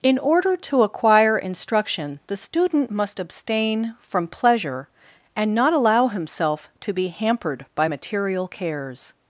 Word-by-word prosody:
"In 260 0 +5
order 355 +7 +3
to 275 -7 +1
acquire 220 0 +5
instruction 185 -6 -3
the 200 - -5
student 305 - 0
must 205 -1 -3
abstain 220 +4 -2
from 180 -3 -3
pleasure 160 - +1 0.5
and 215 0 0
not 260 +8 +4
allow 245 -3 +5
himself 160 -6 -4
to 205 - -5
be 185 0 -2
hampered 170 - -2
by 155 +1 +2
material 185 - -3
cares. 145 -8 -8
210 Hz, 135 wpm, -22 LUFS, 170-235 Hz, 0.5 s, In